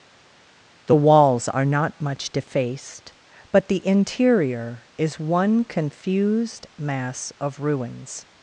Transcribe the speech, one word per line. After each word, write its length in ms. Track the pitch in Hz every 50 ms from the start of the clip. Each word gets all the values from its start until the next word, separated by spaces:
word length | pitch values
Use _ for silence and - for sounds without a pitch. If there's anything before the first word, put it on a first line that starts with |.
| _ _ - _ _ _ _ _ _ _ _ _ _ _ _ _ _
The 100 | - 165
walls 520 | 151 147 151 151 151 147 139 127 120 - -
are 160 | - 131 135
not 380 | 139 147 143 156 151 - _
much 280 | 156 143 139 - - -
defaced, 840 | - 139 - - - 147 127 120 131 135 - - - - _ - _ _ _ _ - - - -
but 180 | - 196 - -
the 160 | 202 175 -
interior 960 | 185 196 202 196 - - - 254 254 240 208 156 127 123 117 117 117 120 117 - _ _ -
is 200 | 156 160 147 -
one 460 | 156 156 170 180 190 208 220 233 233
confused 1000 | - - 175 156 143 - - - 185 185 196 202 208 214 226 233 220 - - - - _ -
mass 540 | 147 143 139 135 127 127 131 - - - - _
of 200 | 139 143 139 147
ruins. 640 | 139 151 147 135 120 113 123 123 131 - - - - _ _ _